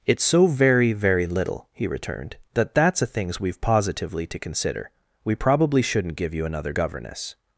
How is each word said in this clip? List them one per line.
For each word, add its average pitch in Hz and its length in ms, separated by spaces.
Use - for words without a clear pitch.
"It's 117 180
so 180 240
very 127 460
very 95 340
little," 87 460
he 117 140
returned, - 500
"that 113 200
that's 160 280
a 120 60
things 90 320
we've 92 220
positively 92 640
to - 120
consider. - 520
We 107 120
probably 143 460
shouldn't 90 340
give 82 180
you 80 120
another 76 280
governess. 76 640